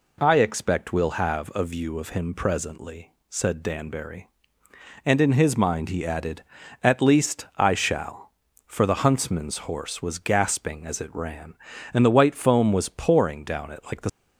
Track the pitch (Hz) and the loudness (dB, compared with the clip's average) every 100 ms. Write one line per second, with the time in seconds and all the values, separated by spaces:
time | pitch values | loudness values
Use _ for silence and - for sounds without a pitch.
0 | _ - 147 160 113 - - 85 - 90 | _ 0 2 4 2 0 -2 -2 0 0
1 | 82 - 85 78 76 101 85 85 82 80 | 0 0 -2 -2 -6 -6 -4 -4 -6 -6
2 | 78 95 85 90 104 82 82 80 82 82 | -6 -6 -6 -2 -2 -2 -6 -12 -14 -16
3 | - _ _ - 95 80 82 78 78 78 | -20 _ _ -4 -4 -2 -6 -6 -8 -10
4 | 78 85 - _ _ _ _ - - - | -10 -14 -18 _ _ _ _ -20 -20 -6
5 | 143 139 151 127 156 120 92 82 82 90 | 0 4 4 6 4 4 2 0 -4 -4
6 | 82 82 80 78 _ - - - 127 131 | -4 -4 -6 -10 _ -20 -20 0 2 4
7 | 135 147 143 - - - 101 90 - 76 | 4 4 2 -8 -12 0 0 2 -2 -4
8 | 78 - - _ _ _ _ - 101 92 | -6 -14 -20 _ _ _ _ 0 0 4
9 | 139 131 - 85 76 - - 78 - - | 2 2 0 -4 -4 -10 -8 -8 -8 -8
10 | 85 82 - 101 98 - - 76 80 - | -6 -6 0 2 2 -2 -6 -10 -10 -10
11 | 80 - 80 76 78 - - - - 120 | -8 -6 -8 -8 -16 -20 -20 -18 -4 4
12 | 120 123 143 - 131 120 113 95 - - | 6 6 4 2 2 4 4 2 -2 -2
13 | - 165 90 73 73 78 73 73 - - | 4 4 2 -4 -6 -6 -6 -14 -10 -6
14 | 101 _ _ | -6 _ _